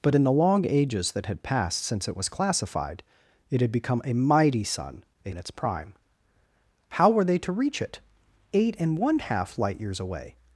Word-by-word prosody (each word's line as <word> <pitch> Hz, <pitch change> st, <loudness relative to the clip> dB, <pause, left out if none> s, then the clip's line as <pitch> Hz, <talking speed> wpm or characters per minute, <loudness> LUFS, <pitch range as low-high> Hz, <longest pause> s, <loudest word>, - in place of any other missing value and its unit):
But 145 Hz, 0 st, +3 dB
in 140 Hz, -1 st, +6 dB
the 130 Hz, -, +4 dB
long 185 Hz, +7 st, +4 dB
ages 115 Hz, -11 st, +1 dB
that -, -, -6 dB
had -, -, -7 dB
passed -, -, -1 dB
since 100 Hz, -6 st, -3 dB
it -, -, -6 dB
was 95 Hz, -1 st, -1 dB
classified, 170 Hz, -, -2 dB, 0.5 s
it 130 Hz, -, 0 dB
had 120 Hz, -2 st, +2 dB
become 120 Hz, 0 st, -1 dB
a 125 Hz, -, -3 dB
mighty 140 Hz, -2 st, +4 dB
sun -, -, -5 dB, 0.2 s
a 100 Hz, -, -7 dB
in 90 Hz, -, -10 dB
its 90 Hz, 0 st, -10 dB
prime. -, -, -6 dB, 1.0 s
How 190 Hz, +5 st, +6 dB
were 215 Hz, -2 st, +4 dB
they 180 Hz, -1 st, +2 dB
to 180 Hz, -, -4 dB
reach 270 Hz, +7 st, -1 dB
it? -, -, -7 dB, 0.5 s
Eight 215 Hz, +2 st, +3 dB
and 160 Hz, -1 st, -1 dB
one 305 Hz, -, +2 dB
half 90 Hz, -, -4 dB
light 100 Hz, 0 st, -2 dB
years 100 Hz, -3 st, -7 dB
away! 90 Hz, -8 st, -9 dB
140 Hz, 200 wpm, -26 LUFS, -, 1.0 s, in